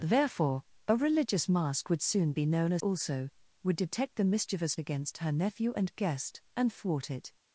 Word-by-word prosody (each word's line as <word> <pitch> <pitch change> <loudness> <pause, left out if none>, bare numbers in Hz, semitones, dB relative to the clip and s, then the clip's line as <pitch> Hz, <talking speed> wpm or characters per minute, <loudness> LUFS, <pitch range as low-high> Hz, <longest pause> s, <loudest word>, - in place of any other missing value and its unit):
Therefore, 160 - +2 0.2
a 220 +1 +5
religious 290 - +2
mask 160 -6 +1
would 165 -3 +2
soon 170 -6 +3
be 150 0 0
known 165 +2 +2
as 175 - -1
also 150 -9 -1 0.4
would 185 -1 +3
detect 230 +10 -2
the 210 - 0
mischievous 190 -5 +1
against 145 -2 -4
her 160 -1 -2
nephew 205 +9 0
and 190 -3 -1
guest, 160 -11 -2 0.2
and 245 -2 +2
thwart 155 -8 -3
it. 130 -2 -8
175 Hz, 175 wpm, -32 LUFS, 150-210 Hz, 0.4 s, a